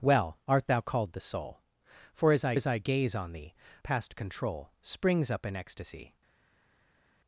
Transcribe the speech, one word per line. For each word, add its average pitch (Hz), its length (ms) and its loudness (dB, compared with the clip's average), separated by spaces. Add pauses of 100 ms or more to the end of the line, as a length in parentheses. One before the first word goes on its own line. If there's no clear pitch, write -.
Well 123 460 4
art 135 200 4
thou 120 140 2
called 107 320 -2
the 92 60 -8
soul; 76 400 -6 (540)
For 156 180 4
as 147 120 4
I 127 120 0
as 117 120 0
I 123 120 0
gaze 131 380 0
on 90 180 -4
thee, 85 220 -12 (280)
Past 127 320 -4
control, 90 560 -6 (100)
Springs 170 500 0
up 107 140 -4
in 98 100 -6
ecstasy. 80 600 -12 (1120)